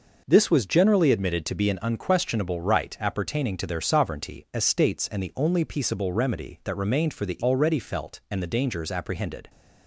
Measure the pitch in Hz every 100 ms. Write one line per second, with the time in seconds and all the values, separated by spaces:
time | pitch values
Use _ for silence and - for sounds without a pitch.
0 | _ _ - 180 - 151 95 - 214 208
1 | 156 107 92 85 78 87 104 95 117 113
2 | - 185 - 113 90 87 87 104 - -
3 | 104 104 98 151 131 92 82 82 - 156
4 | 117 73 - - - 117 - - 143 87
5 | - 101 92 - 156 180 160 151 123 101
6 | 95 92 131 82 67 - - 92 98 135
7 | 165 - 92 87 123 131 156 151 - 85
8 | 76 - _ 95 87 113 135 92 80 90
9 | - 87 98 76 - _ _ _